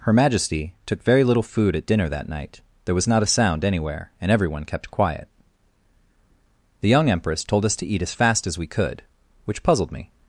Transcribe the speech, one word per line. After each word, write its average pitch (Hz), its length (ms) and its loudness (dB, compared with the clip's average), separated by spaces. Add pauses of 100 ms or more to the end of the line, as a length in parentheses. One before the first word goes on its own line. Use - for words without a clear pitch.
Her 113 120 2
Majesty 107 600 2 (140)
took - 160 -4
very 131 200 6
little 120 200 2
food 104 320 0
at 80 100 -4
dinner 104 240 0
that 71 180 -6
night. 76 340 -10 (240)
There 90 100 0
was 90 120 0
not 113 140 4
a 107 60 0
sound 87 360 0
anywhere, 82 560 -4
and 90 120 0
everyone 80 320 0
kept - 260 -10
quiet. 87 380 -2 (1500)
The 101 80 0
Young 147 200 4
Empress 82 340 -2
told 104 220 0
us 104 120 0
to - 80 -10
eat 98 160 -4
as 90 100 -6
fast 113 360 0
as 82 100 -6
we 85 80 -6
could, 76 380 -4 (400)
which - 180 -8
puzzled 120 300 0
me. - 180 -12 (180)